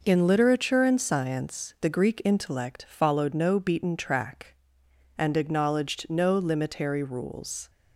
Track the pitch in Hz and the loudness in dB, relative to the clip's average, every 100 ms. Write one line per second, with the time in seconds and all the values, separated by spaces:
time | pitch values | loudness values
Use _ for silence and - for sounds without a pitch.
0 | - 180 175 202 240 254 - 254 262 254 | 4 4 6 6 6 4 2 2 4 2
1 | - 147 127 131 131 - - _ 160 160 | 0 -2 0 -4 -6 -10 -14 _ -2 2
2 | 208 226 202 202 - 131 123 - - - | 2 2 0 0 -2 -6 -6 -10 -20 0
3 | 156 147 147 156 170 202 185 170 180 170 | 2 2 0 0 2 2 0 -2 -2 -4
4 | - 131 117 - - _ _ _ _ _ | -2 -4 -4 -14 -20 _ _ _ _ _
5 | _ - 156 151 147 156 147 151 143 - | _ -4 0 0 0 0 0 -2 -4 -8
6 | - 160 180 190 175 156 151 - 143 143 | -6 0 2 0 0 -2 -4 -4 -4 -4
7 | 139 123 71 - - - - _ _ | -4 -8 -8 -12 -12 -12 -14 _ _